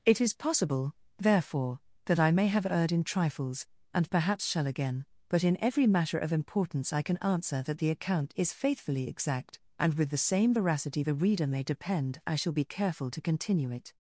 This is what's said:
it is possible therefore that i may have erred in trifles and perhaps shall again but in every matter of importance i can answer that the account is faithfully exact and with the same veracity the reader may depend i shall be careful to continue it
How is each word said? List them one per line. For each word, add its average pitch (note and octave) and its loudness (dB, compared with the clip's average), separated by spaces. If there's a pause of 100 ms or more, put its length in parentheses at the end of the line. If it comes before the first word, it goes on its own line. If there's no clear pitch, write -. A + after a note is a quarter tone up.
it A3+ 4
is A#3+ 0
possible C#3+ -2 (220)
therefore D3+ 0 (260)
that E3+ 2
i D#3+ 6
may F#3 4
have G3 0
erred E3+ 0
in E3+ 0
trifles C#3+ -4 (260)
and E3+ 0
perhaps F#3 -2
shall D#3 0
again C3+ -4 (240)
but E3+ 2
in F3+ 2
every B3+ 2
matter F3 2
of D#3 -2
importance D#3 -2
i D3 0
can F3+ -2
answer E3+ -2
that D3+ -2
the D#3 0
account D#3+ -2
is - -2
faithfully C#3 -2
exact - -6 (180)
and E3 2
with D3+ 0
the C#3+ -2
same G#3+ 2
veracity E3 0
the D3 0
reader F3 2
may C3+ -2
depend C#3 -2
i E3 -2
shall D3+ -2
be C#3+ 0
careful E3 -4
to D3+ -8
continue D#3+ 0
it - -10 (180)